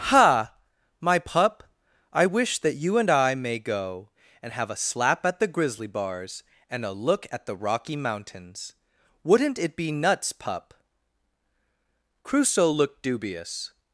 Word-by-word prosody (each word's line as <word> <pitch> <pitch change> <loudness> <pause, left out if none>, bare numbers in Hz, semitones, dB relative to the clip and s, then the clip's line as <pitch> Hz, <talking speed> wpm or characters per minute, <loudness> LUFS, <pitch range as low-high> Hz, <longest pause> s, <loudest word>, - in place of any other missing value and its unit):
"Ha! - - +6 0.4
my 175 +1 +3
pup, 195 +6 +1 0.5
I 165 +2 +5
wish 225 +6 +1
that 155 -2 0
you 180 +9 -1
and 230 -6 +3
I 130 -1 +5
may 120 -3 -4
go 95 -2 -6 0.3
and - - -11
have - - -4
a - - -7
slap - - +1
at 180 0 -1
the 220 - +4
grizzly 140 - -3
bars, 95 -3 -7 0.3
and 125 -2 -5
a - - -6
look 115 - -1
at 120 - -9
the - - -6
Rocky 110 - -4
Mountains. 105 -7 -8 0.5
Wouldn't 275 +1 +4
it 165 -2 -3
be 165 -3 -3
nuts, 165 +7 +1
pup?" - - -9 1.5
Crusoe 270 - +4
looked 150 -2 0
dubious. 110 -10 -6
140 Hz, 145 wpm, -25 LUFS, -, 1.5 s, Ha